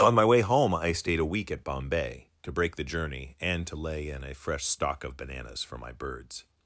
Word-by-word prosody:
On 120 Hz, -, +9 dB
my 110 Hz, -1 st, +9 dB
way 120 Hz, +2 st, +9 dB
home 95 Hz, -3 st, +5 dB
I 85 Hz, 0 st, +2 dB
stayed 85 Hz, 0 st, +1 dB
a 80 Hz, -, +3 dB
week 100 Hz, +6 st, -2 dB
at -, -, -5 dB
Bombay, 70 Hz, +3 st, -3 dB
to -, -, -9 dB
break 85 Hz, -1 st, +1 dB
the -, -, -4 dB
journey, 70 Hz, -2 st, -5 dB
and 85 Hz, -1 st, 0 dB
to 80 Hz, -, -7 dB
lay 75 Hz, -1 st, -5 dB
in 70 Hz, -2 st, -9 dB
a 65 Hz, 0 st, -10 dB
fresh 70 Hz, -, -4 dB
stock -, -, +1 dB
of 65 Hz, -, -8 dB
bananas 65 Hz, -1 st, -8 dB
for -, -, -7 dB
my 60 Hz, -, -12 dB
birds. -, -, -9 dB
80 Hz, 235 wpm, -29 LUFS, 65-85 Hz, -, On